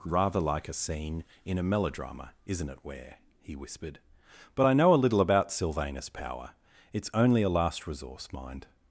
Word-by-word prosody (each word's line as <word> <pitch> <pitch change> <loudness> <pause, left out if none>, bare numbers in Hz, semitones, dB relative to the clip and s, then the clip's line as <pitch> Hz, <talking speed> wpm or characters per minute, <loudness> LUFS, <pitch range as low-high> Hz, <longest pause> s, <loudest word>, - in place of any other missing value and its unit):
"Rather 95 +4 +1
like 75 -3 -2
a - - -9
scene 80 +1 -5 0.2
in 95 -1 -3
a 90 - -3
melodrama, 95 -6 -3
isn't 90 -7 -5
it, 65 -1 -16
Ware," 70 -3 -14 0.2
he - - -13
whispered, 70 0 -13 0.5
"but 135 - +4
I 135 0 +6
know 165 +7 +8
a - - +8
little 125 -8 +4
about 100 0 +3
Sylvanus 75 -7 -4
Power. 60 0 -11 0.4
It's - - -5
only 115 +1 +5
a 100 - +2
last 85 -1 -1
resource, 70 -4 -11
mind." 65 +1 -13
85 Hz, 175 wpm, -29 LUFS, 70-100 Hz, 0.5 s, know